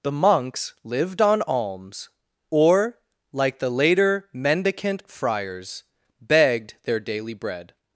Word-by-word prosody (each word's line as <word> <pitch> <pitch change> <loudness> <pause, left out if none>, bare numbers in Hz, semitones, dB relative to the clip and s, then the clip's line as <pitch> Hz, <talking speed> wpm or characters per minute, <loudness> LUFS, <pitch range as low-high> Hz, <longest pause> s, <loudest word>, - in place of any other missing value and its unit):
The 140 - -2
monks 145 -4 +1
lived 160 - -3
on 215 0 +4
alms, 100 -6 -5 0.4
or, 180 +9 +4 0.3
like 135 -1 -1
the 130 - -2
later 195 +9 +3
Mendicant 190 +8 -1
Friars, 95 -2 -6 0.4
begged 115 -5 +3
their 115 -2 -1
daily 110 +1 -7
bread. 85 -4 -10
135 Hz, 115 wpm, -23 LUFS, -, 0.4 s, on